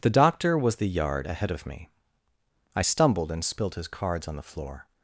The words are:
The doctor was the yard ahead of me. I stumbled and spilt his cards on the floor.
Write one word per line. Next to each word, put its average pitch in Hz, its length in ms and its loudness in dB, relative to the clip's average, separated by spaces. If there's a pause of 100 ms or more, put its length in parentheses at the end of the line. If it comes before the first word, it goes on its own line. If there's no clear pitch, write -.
The 120 80 2
doctor 160 480 4
was 120 200 2
the 104 100 -2
yard 73 400 0
ahead 87 280 -4
of 85 140 -6
me. 69 240 -12 (880)
I 95 80 0
stumbled 92 500 2
and 82 140 -4
spilt - 300 -4
his 85 120 -8
cards 87 400 -4
on 78 80 -8
the 71 80 -10
floor. 69 440 -12 (160)